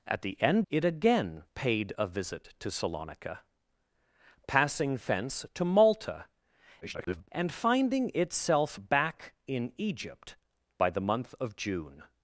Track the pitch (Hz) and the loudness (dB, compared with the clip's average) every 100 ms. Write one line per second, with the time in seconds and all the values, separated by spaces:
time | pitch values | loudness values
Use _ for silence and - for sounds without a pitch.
0 | - - 98 - 117 208 196 151 170 160 | -4 -4 -4 0 2 2 2 0 0 2
1 | 214 240 98 80 - - 131 110 101 - | 2 2 0 -6 -14 -4 0 0 -2 -4
2 | 101 95 90 82 - - 104 - 92 80 | -4 -2 -6 -8 -12 -10 -8 -4 -4 -4
3 | 78 78 85 85 _ _ _ _ _ _ | -8 -10 -10 -12 _ _ _ _ _ _
4 | _ _ - _ - 135 143 - 143 127 | _ _ -20 _ 2 4 4 0 -2 -2
5 | - 95 127 - - - 175 196 220 214 | 0 -2 -2 -8 -10 -4 2 8 8 6
6 | - 78 - _ _ _ - - - - | -6 -10 -14 _ _ _ -20 -16 -12 -8
7 | - - - - 175 - 233 254 262 269 | -6 -8 -8 -4 -4 0 2 4 2 0
8 | 247 151 175 - - 151 147 - 98 143 | 0 0 -2 -2 2 2 2 -4 2 2
9 | 156 - - _ - 131 120 - 214 147 | 2 -6 -20 _ -6 -4 -4 -4 -6 -4
10 | - - - - _ _ _ _ 90 95 | -10 -12 -18 -20 _ _ _ _ 2 2
11 | 98 113 127 - 123 - 104 92 73 71 | 0 -2 -4 -8 -8 -6 -4 -4 -6 -16
12 | - _ | -20 _